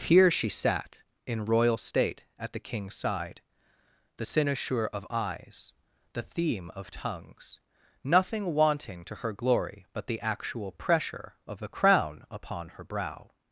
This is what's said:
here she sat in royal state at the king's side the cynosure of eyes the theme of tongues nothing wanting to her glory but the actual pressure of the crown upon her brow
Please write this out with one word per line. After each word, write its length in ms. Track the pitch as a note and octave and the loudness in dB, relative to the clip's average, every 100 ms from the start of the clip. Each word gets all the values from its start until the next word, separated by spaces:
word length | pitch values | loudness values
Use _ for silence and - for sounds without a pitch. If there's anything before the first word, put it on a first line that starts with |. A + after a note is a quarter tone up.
here 300 | - F3 F#3 | 6 6 8
she 180 | - A2 | 4 0
sat 480 | - B2 F2+ - - _ _ - | 2 2 0 -6 -20 _ _ -6
in 180 | A2+ | -4
royal 320 | G#2+ A2+ A#2 A2+ | 2 4 4 2
state 480 | - C3+ G2+ - _ - | 0 0 0 -2 _ -10
at 140 | A2 | -8
the 60 | A2 | -8
king's 360 | - A2 G2 | -6 -6 -6
side 460 | - A#2 F#2+ F2 - _ _ _ _ _ _ _ - | -4 -2 -2 -6 -10 _ _ _ _ _ _ _ -8
the 80 | |
cynosure 640 | A2+ D#3 C#3+ C3+ - B2 G#2+ | 0 2 2 -2 -2 -2 -2
of 120 | G#2 G2 | -4 -4
eyes 640 | A#2 G2+ F2 - - - _ _ _ _ | -2 -2 -6 -8 -6 -6 _ _ _ _
the 80 | - | -8
theme 480 | - - E3+ G#2+ E2+ | -4 -2 0 -2 -6
of 240 | G2 G2 | -10 -10
tongues 680 | - A#2+ F2 F2 - - - _ _ _ _ | -6 -6 -6 -10 -10 -8 -8 _ _ _ _
nothing 500 | C#3 F3 F#3 G#3+ G3 | 4 4 4 -4 -2
wanting 500 | D3+ D#3 D3 - F2+ E2+ | 4 4 4 -6 -10 -10
to 100 | G#2+ | -6
her 180 | A2+ | -6
glory 540 | G#2 B2 A#2 F2 F#2+ - | -2 2 2 2 -8 -10
but 120 | G#2+ - | -8 -4
the 160 | A2+ | -4
actual 500 | A2+ G#2 - A#2 G2+ | -2 -4 -6 -6 -6
pressure 640 | - - E3 - - - _ - | -6 2 2 2 -10 -14 _ -12
of 100 | G2+ | -10
the 100 | G#2 | -8
crown 580 | - G3 F3+ D#2 D2+ - | 4 6 6 2 -6 -12
upon 400 | - - F#2 E2+ - | -12 -6 -8 -8 -12
her 60 | |
brow 480 | E2+ G#2 F2 - - _ _ | -6 -4 -4 -6 -16 _ _